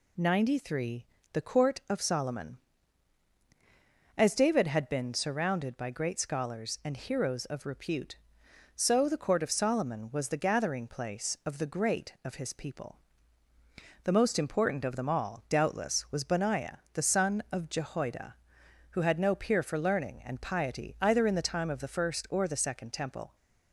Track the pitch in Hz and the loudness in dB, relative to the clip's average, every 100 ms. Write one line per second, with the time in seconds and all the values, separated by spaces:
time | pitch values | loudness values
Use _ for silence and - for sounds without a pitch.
0 | _ - 170 185 226 277 - 143 120 120 | _ 0 2 4 4 0 0 -2 -2 -6
1 | - _ _ 156 - 254 254 269 - 202 | -12 _ _ -6 2 4 4 2 -6 -4
2 | - 165 131 120 78 127 _ _ _ _ | 0 0 0 -4 -8 -14 _ _ _ _
3 | _ _ _ _ _ _ _ _ _ _ | _ _ _ _ _ _ _ _ _ _
4 | _ - 214 - 277 320 170 156 139 135 | _ 4 4 6 6 6 4 2 0 -4
5 | 123 120 151 143 175 190 139 123 123 123 | -2 -4 -4 -2 0 0 -4 -6 -8 -4
6 | 160 185 - 139 123 113 113 - 151 131 | -4 -4 -4 -2 -2 -6 -8 -8 -8 -8
7 | - 269 156 123 - 147 143 131 - 156 | -4 0 0 -2 -6 -8 -6 -8 -4 -4
8 | - - _ _ - - - - - 240 | -4 -14 _ _ -20 -20 -20 -2 2 4
9 | 285 302 - 175 156 - 208 233 139 110 | 4 0 2 2 2 0 2 0 -2 -4
10 | 113 147 135 147 185 226 208 131 117 - | -4 -4 -2 0 2 2 2 -2 -6 -6
11 | 113 101 - - - 143 151 170 226 170 | -6 -4 -6 -6 -6 -4 -4 0 0 0
12 | - - 127 - 131 - 147 - - - | -4 -12 -12 -8 -10 -8 -12 -10 -14 -16
13 | _ _ _ _ _ _ _ - - - | _ _ _ _ _ _ _ -20 -20 -6
14 | - 196 233 - 147 - 143 139 131 127 | 2 4 4 2 0 2 2 0 -4 -2
15 | 131 160 104 113 _ 151 156 - 82 - | -2 -2 -2 -8 _ 4 4 0 -4 -4
16 | - 147 135 175 202 196 82 - _ - | -4 -6 0 2 2 0 -4 -14 _ -2
17 | - 196 190 208 - 185 160 - 151 170 | 2 2 2 0 -4 -6 -4 -4 -4 -2
18 | 131 - - - _ - - - - 180 | -4 -4 -12 -18 _ -20 -20 -20 -6 0
19 | 165 160 196 190 - 208 143 156 170 196 | 2 4 2 0 2 0 2 -2 0 0
20 | 120 - - 127 - 185 135 120 120 - | -2 -10 -10 -8 -4 -2 -2 -4 -10 0
21 | 196 226 220 185 - 175 165 135 139 - | 4 6 4 2 0 -2 -2 -4 -4 -2
22 | 170 151 - 185 185 147 143 123 117 - | -2 -2 -4 -2 0 0 -2 -4 -8 -6
23 | 135 120 113 _ _ _ _ | -6 -6 -12 _ _ _ _